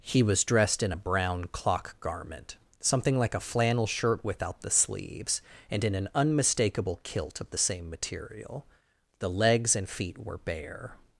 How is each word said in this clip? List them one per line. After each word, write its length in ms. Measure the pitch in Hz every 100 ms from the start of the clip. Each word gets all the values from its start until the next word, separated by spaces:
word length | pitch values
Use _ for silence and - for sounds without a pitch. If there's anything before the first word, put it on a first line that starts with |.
He 220 | - 131
was 200 | 107 101
dressed 380 | - 117 104 -
in 100 | 104
a 60 |
brown 500 | 90 90 95 90 87 87
clock 500 | - - 90 - -
garment, 580 | - 82 82 80 - - _ _
something 380 | - 131 143 131
like 160 | 113
a 60 | 104
flannel 480 | - 120 117 120 110
shirt 360 | - 117 110
without 380 | 107 92 87 -
the 100 | 101
sleeves, 720 | - - 98 92 - - - - - -
and 140 | 101
in 120 | 110
an 140 | 98 98
unmistakable 880 | - 147 151 131 - 107 - 101 85
kilt 380 | - 104 76 -
of 80 | -
the 80 | -
same 340 | - 90 85
material. 760 | 80 - 90 101 107 110 127 - _ _ _ _ _
The 100 | 92
legs 460 | 90 113 117 117 110
and 120 | 95
feet 300 | - 90 -
were 200 | 107 90
bare. 580 | - 80 76 85 - - _